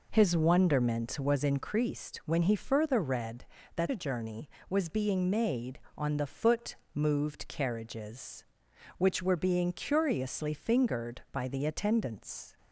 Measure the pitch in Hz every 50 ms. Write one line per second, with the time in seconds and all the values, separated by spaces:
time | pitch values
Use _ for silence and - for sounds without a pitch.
0 | _ - - 220 214 175 170 165 156 160 175 175 190 175 151 131 123 120 113 117
1 | 117 - - - 135 139 143 135 139 143 139 135 - - - 220 254 196 - -
2 | - - - - - - 160 170 170 180 214 - - - 269 294 320 302 277 220
3 | 156 127 131 120 113 110 117 123 - - - - - - - - 170 165 269 185
4 | - 147 127 120 113 110 107 110 143 - - - - - 185 202 180 160 - 214
5 | 208 208 190 185 180 180 196 220 233 196 139 117 120 127 143 - - - - -
6 | 147 147 147 147 147 - - - - 226 240 233 - - - - _ _ _ 147
7 | 151 151 147 143 147 151 147 - - - - - 143 123 117 113 113 113 - 113
8 | 107 107 113 127 - - - - - _ _ _ _ _ _ - - - - -
9 | 180 190 - - 175 185 185 156 - 185 180 180 175 180 - - - - 285 311
10 | 320 302 208 131 127 - - - 151 151 151 - - - 226 254 262 - 135 120
11 | 117 120 123 - - _ - 143 123 131 131 131 143 151 156 - - 208 226 226
12 | 190 123 113 92 - - - - - - - _ _ _